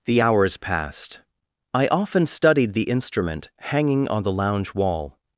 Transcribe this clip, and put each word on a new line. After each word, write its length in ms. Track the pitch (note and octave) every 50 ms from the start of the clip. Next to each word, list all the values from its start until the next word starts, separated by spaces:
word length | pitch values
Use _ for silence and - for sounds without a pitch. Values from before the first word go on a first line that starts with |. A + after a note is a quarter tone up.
| _
The 160 | - A#2+ A#2+
hours 380 | A2+ A#2 A2+ G#2 G2 F#2 -
passed. 640 | - - F#2+ F#2 D#2+ D#2 D2 - - - - - - _ _ _ _ _ _ _ _ _ _ -
I 140 | B2+ C3+ -
often 360 | - F3+ G#3 - - F#3 E3+
studied 480 | C#3+ - - - D#3 D#3 C#3+ B2 G#2+
the 120 | G2 A2 G#2
instrument 640 | - B2 B2+ - - - A2 F2+ E2+ D#2+ D#2 - - _ _
hanging 480 | - - C#3+ D3 D3+ C#3+ C#3 C#3 C#3 -
on 140 | G#2 G#2+
the 100 | F#2+ G2+
lounge 400 | F#2+ F#2+ G2 G2+ G#2 G2+ F#2+ -
wall. 460 | - G2 G2 F#2+ F2 D#2+ D2+ C#2+ - _ _ _ _